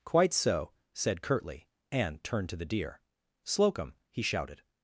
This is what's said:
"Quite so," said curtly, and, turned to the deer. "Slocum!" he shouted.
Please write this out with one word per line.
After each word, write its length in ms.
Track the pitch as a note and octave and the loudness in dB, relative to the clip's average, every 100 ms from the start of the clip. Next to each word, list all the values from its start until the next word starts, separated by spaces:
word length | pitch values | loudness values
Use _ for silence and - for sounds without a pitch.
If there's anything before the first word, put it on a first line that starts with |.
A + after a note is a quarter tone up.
"Quite 300 | - E3 F#3 | 4 4 6
so," 380 | - - E2+ - _ _ | 4 2 2 -2 _ _
said 280 | - A2+ F2+ | -4 -2 -2
curtly, 460 | - C3+ D#2+ C2 _ _ _ | 0 -2 -2 -12 _ _ _
and, 320 | C3+ F2+ D2+ | -2 -2 -4
turned 260 | - A2+ F2+ | -4 -4 -2
to 60 | |
the 100 | E2+ | -6
deer. 360 | E2 A2 D2+ - _ _ _ _ | -4 -4 -4 -10 _ _ _ _
"Slocum!" 500 | - - G3+ F#3+ C#2+ - _ | -4 2 2 2 -10 -12 _
he 120 | - | -6
shouted. 400 | A2 F#2 C#2+ D2 _ _ | -2 -2 -4 -12 _ _